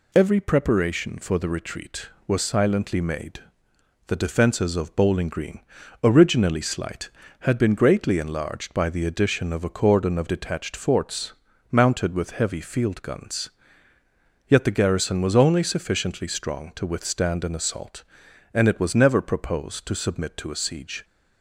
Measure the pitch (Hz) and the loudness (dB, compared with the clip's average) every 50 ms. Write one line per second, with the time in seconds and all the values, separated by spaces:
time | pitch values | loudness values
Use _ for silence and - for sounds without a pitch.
0 | _ _ _ 180 190 196 202 202 - - - 143 - - 117 95 85 87 85 - | _ _ _ 4 4 6 2 0 0 2 0 2 2 4 2 2 2 0 -2 -4
1 | - 90 80 80 - - 95 87 90 85 85 85 _ - - - - - - - | -8 -8 -10 -12 -4 -2 -2 -2 0 -2 -4 -4 _ -10 -12 -12 -14 -12 -14 -14
2 | - - _ _ _ - 98 92 - - - 107 101 104 101 101 101 - - 90 | -14 -14 _ _ _ -2 -2 -2 -2 -2 0 2 2 2 2 0 -2 -2 -2 -2
3 | 85 82 78 - - 82 _ - - _ _ _ _ _ _ _ _ _ _ _ | -2 -2 -4 -6 -8 -14 _ -18 -20 _ _ _ _ _ _ _ _ _ _ _
4 | _ - 92 87 95 87 - - 117 120 - - 95 87 85 87 78 76 _ - | _ -6 -2 -2 -2 -2 2 4 4 4 4 0 -2 -2 -2 -4 -6 -2 _ 2
5 | 101 101 98 92 87 80 - 82 73 - - - _ _ - - - - - _ | 4 4 4 2 -2 -4 -4 -8 -8 -8 -12 -18 _ _ -20 -20 -20 -20 -8 _
6 | - 117 110 147 180 - - 131 101 87 80 78 - - - - - - - - | 2 6 8 8 8 8 6 2 2 2 0 -2 -6 -6 -8 -8 -8 -10 -10 -14
7 | - - _ _ - - _ _ - 131 123 117 123 107 104 - 117 135 185 214 | -16 -18 _ _ -20 -20 _ _ -2 -2 2 2 2 2 4 4 4 4 4 4
8 | - - 101 80 76 78 78 76 76 - - - - - _ - 85 85 85 90 | 2 0 0 0 -2 -4 -6 -6 -6 -6 -8 -10 -14 -6 _ -2 -2 0 0 -2
9 | 82 85 82 - 104 101 - - 90 85 82 82 87 85 _ - - 104 104 98 | -4 -4 0 0 0 0 0 -4 -4 -4 -4 -4 -6 -8 _ 2 4 4 4 4
10 | 90 90 87 85 82 - 92 80 - - 87 80 - - - - - - 135 101 | 4 0 -2 -2 -2 -4 -6 -6 -4 -8 -8 -8 -8 -12 -12 -6 -2 0 0 0
11 | 80 - - - - - - _ _ _ _ _ _ _ - 120 123 127 123 - | 0 -2 -8 -10 -10 -12 -16 _ _ _ _ _ _ _ 2 4 4 4 4 0
12 | - 90 87 90 - - - - 120 98 95 80 76 - - 131 120 104 90 - | -2 -2 -2 -2 -4 -4 -2 -2 -2 -2 -2 -8 -10 -6 -4 -4 -2 -2 -4 -8
13 | - 71 62 - - - - - - - _ _ _ _ _ _ _ _ _ _ | -10 -12 -12 -12 -12 -10 -10 -10 -10 -10 _ _ _ _ _ _ _ _ _ _
14 | _ _ _ _ _ _ _ _ _ _ 135 127 - 123 98 - 104 95 95 92 | _ _ _ _ _ _ _ _ _ _ 4 4 4 2 2 2 2 2 2 0
15 | - - 98 92 92 95 98 120 131 156 170 175 170 - - 165 - - 98 - | 0 -2 -2 0 0 4 6 6 6 6 4 2 -2 -2 -4 -6 -4 -4 -4 -2
16 | - 90 - - - 85 - - - - 73 69 76 82 - - 101 87 85 82 | -2 -6 -6 -8 -10 -8 -8 -8 -6 -6 -8 -8 -10 -14 -8 -8 -6 -6 -6 -6
17 | - - - - 92 87 85 87 87 85 82 80 - - - - - - - - | -6 -8 -2 -2 0 0 0 -2 -4 -4 -6 -4 -6 -6 -6 -8 -14 -14 -16 -20
18 | _ _ _ - - - - - _ _ - 117 113 110 98 - 92 87 - 117 | _ _ _ -20 -20 -20 -20 -20 _ _ 0 4 4 4 4 2 -2 2 4 6
19 | 127 139 131 101 - - 95 90 - - 87 76 73 - - - _ - 92 - | 6 6 4 2 0 0 -6 -6 -4 -4 -6 -6 -6 -8 -14 -14 _ -8 -8 -4
20 | - 98 85 - 85 76 _ - - 76 73 - - - - 73 65 - - - | -4 -6 -4 -4 -8 -8 _ -10 -12 -10 -8 -6 -8 -8 -8 -10 -12 -12 -14 -14
21 | - _ _ _ _ _ _ _ | -14 _ _ _ _ _ _ _